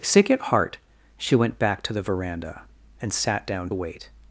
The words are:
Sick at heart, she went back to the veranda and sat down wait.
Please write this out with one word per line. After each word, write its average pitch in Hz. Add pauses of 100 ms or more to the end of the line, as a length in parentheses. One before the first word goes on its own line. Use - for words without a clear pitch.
Sick 202
at 262
heart, - (400)
she -
went 117
back 101
to -
the 107
veranda 90 (400)
and 107
sat -
down 92
wait. 87 (200)